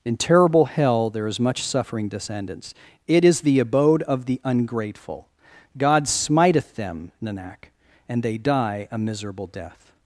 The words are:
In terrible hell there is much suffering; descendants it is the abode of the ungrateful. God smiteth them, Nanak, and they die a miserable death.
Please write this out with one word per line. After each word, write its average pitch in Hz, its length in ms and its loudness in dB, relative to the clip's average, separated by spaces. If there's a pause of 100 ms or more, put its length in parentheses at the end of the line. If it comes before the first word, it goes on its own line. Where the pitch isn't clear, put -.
In 117 120 -2
terrible 165 480 6
hell 120 440 0
there 107 180 -6
is 107 120 -6
much 123 240 0
suffering; 113 460 -4
descendants 98 640 -10 (340)
it 170 160 4
is 175 180 6
the 135 180 4
abode 143 440 4
of 131 220 -4
the 127 180 -4
ungrateful. 117 840 -4 (500)
God 143 300 2
smiteth 160 680 0
them, 85 360 -10 (120)
Nanak, 98 460 -10 (400)
and 120 140 -2
they 110 140 -4
die 110 540 -2
a 117 60 -8
miserable 104 500 -6
death. 87 440 -16 (140)